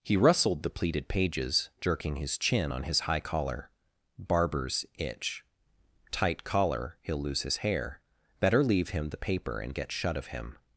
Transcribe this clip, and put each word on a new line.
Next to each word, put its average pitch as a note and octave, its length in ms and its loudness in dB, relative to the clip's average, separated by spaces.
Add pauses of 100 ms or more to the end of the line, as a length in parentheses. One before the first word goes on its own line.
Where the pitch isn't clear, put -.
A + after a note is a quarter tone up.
He G#2 140 4
rustled G2 460 4
the D#2+ 60 0
pleated D#2 380 -2
pages, E2+ 600 0 (100)
jerking D#2 360 0
his C#2+ 220 -4
chin E2 360 0
on C2 120 -4
his D2 180 0
high D#2 180 0
collar. C#2 520 -4 (460)
Barber's E2 760 0
itch. - 480 -6 (680)
Tight F2 320 0
collar D2+ 580 0
he'll D2+ 200 -4
lose C#2+ 220 -4
his - 140 -4
hair. F2 460 -4 (380)
Better A2+ 240 4
leave G2 260 4
him D#2 200 -2
the - 80 -8
paper B1+ 420 -4
and B1 140 -6
get - 180 -6
shut E2 240 -2
of C#2 120 -6
him. A1+ 300 -10 (180)